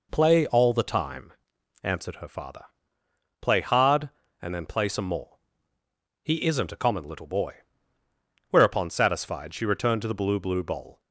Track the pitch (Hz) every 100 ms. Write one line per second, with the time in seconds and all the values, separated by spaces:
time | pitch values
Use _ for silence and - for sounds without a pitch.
0 | _ - 156 170 151 120 123 117 - 107
1 | 71 65 76 _ _ _ _ _ 101 90
2 | - - 85 - 67 - - _ _ _
3 | _ _ _ _ - 104 - 127 135 147
4 | 143 _ _ _ 90 87 82 110 104 -
5 | 95 82 - _ _ _ _ _ _ _
6 | _ _ - 160 165 143 87 - 123 98
7 | 73 78 76 98 80 - _ _ _ _
8 | _ _ _ _ _ 175 107 104 85 -
9 | 107 87 - 78 78 - 110 98 120 113
10 | 110 101 98 101 92 90 85 73 - -
11 | _